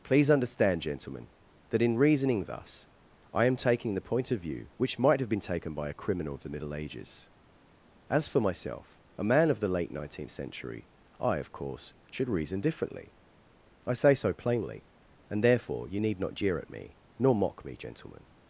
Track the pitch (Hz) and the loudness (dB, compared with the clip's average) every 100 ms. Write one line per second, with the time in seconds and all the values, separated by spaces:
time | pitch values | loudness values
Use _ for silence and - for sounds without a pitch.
0 | - 139 143 147 123 - 104 85 78 69 | 6 6 8 6 4 4 4 4 -2 -6
1 | - 65 58 _ - - - 113 117 117 | -6 -10 -12 _ -20 -20 -4 2 2 4
2 | 147 147 135 113 80 58 - - - _ | 4 4 2 0 -2 -10 -8 -10 -10 _
3 | - - - 82 120 127 127 120 117 95 | -20 -20 -4 2 2 4 2 2 0 -4
4 | - 120 127 113 85 62 55 - 131 - | -2 -2 0 -4 -4 -8 -10 -2 -2 4
5 | 131 139 117 104 - 87 82 76 73 - | 4 4 0 -2 0 -4 -4 -6 -6 -4
6 | - 90 76 69 73 73 73 73 73 58 | -2 -2 -2 -6 -8 -8 -6 -6 -8 -10
7 | 50 - - _ _ - _ _ _ - | -10 -12 -12 _ _ -20 _ _ _ -20
8 | _ 147 156 143 104 - - 60 - - | _ 0 2 2 2 0 -6 -8 -14 -20
9 | _ - 104 135 160 113 98 90 85 73 | _ -4 2 4 4 2 0 0 -2 -6
10 | 73 - 73 - 69 - 62 57 - _ | -8 -10 -8 -8 -8 -8 -10 -12 -16 _
11 | _ - 123 82 64 - 69 64 - - | _ -4 0 0 -4 -8 -8 -8 -10 -14
12 | _ - 127 92 76 95 143 - - - | _ -6 -2 0 -2 -2 -2 -2 -6 -6
13 | - _ _ _ _ _ _ _ - 123 | -16 _ _ _ _ _ _ _ -4 4
14 | 143 135 101 85 120 120 73 53 - _ | 4 4 0 -2 -2 -2 -2 -8 -16 _
15 | _ - - 104 120 120 - 60 - 98 | _ -20 -6 2 4 4 2 -6 -4 -2
16 | 107 95 90 - 101 82 - 52 - - | -2 -2 -6 -2 0 0 -4 -12 -14 -20
17 | _ - 131 110 92 - 69 62 60 - | _ 2 4 4 0 -2 -14 -10 -12 -12
18 | 50 50 - - | -16 -18 -20 -20